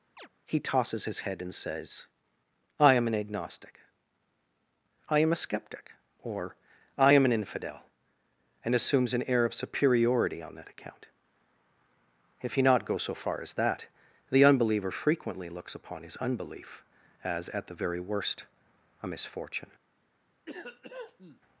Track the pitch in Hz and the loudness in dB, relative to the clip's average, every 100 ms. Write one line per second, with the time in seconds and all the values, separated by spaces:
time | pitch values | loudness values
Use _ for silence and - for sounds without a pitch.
0 | _ - - _ - 156 - 135 117 113 | _ -20 -20 _ -4 -2 2 0 0 -4
1 | - 101 - 92 90 - - 80 82 - | -4 -6 -6 -6 -8 -6 -6 -8 -8 -12
2 | - _ _ _ _ _ _ - 147 127 | -14 _ _ _ _ _ _ 6 6 8
3 | 117 110 104 101 80 - - - _ _ | 2 -2 -2 -6 -8 -12 -16 -20 _ _
4 | _ _ _ _ _ _ _ _ _ _ | _ _ _ _ _ _ _ _ _ _
5 | - 151 160 165 - - _ - - - | 0 4 4 2 -2 -6 _ -18 -18 -20
6 | _ _ 120 101 90 - _ _ _ - | _ _ -6 -4 -6 -10 _ _ _ 4
7 | 135 143 135 113 101 90 82 73 - _ | 6 8 6 2 -2 -8 -10 -12 -20 _
8 | _ _ _ _ _ _ 120 123 - 135 | _ _ _ _ _ _ 0 0 2 2
9 | 123 123 127 123 117 - - - 139 123 | 2 -2 0 2 0 -2 -8 0 4 6
10 | 117 123 92 80 80 80 80 - - - | 4 4 0 -2 -10 -14 -16 -16 -18 -18
11 | - _ _ _ _ _ _ _ _ _ | -20 _ _ _ _ _ _ _ _ _
12 | _ _ _ _ 123 - 131 127 98 98 | _ _ _ _ -2 2 4 4 0 -4
13 | - 95 101 78 82 - 117 90 - _ | -4 -4 -4 -4 -6 -2 -2 -2 -10 _
14 | _ _ _ 135 139 135 113 107 95 - | _ _ _ 6 8 8 4 2 -2 -2
15 | - 165 113 92 87 87 - 85 - 82 | 0 0 -4 -8 -8 -10 -10 -14 -12 -14
16 | 85 - 127 120 78 78 - - _ _ | -12 -6 -4 -4 -6 -10 -14 -20 _ _
17 | _ _ 92 85 87 104 - 85 92 87 | _ _ -6 -4 -4 -6 -6 -4 -4 -4
18 | 90 104 - - - _ _ _ _ _ | -4 -4 -4 -6 -12 _ _ _ _ _
19 | 98 85 - - 76 - - _ _ _ | -8 -6 -8 -8 -8 -10 -12 _ _ _
20 | _ _ _ _ - 370 - 480 494 508 | _ _ _ _ -16 -14 -14 -16 -16 -14
21 | 440 _ 185 135 _ _ | -14 _ -20 -20 _ _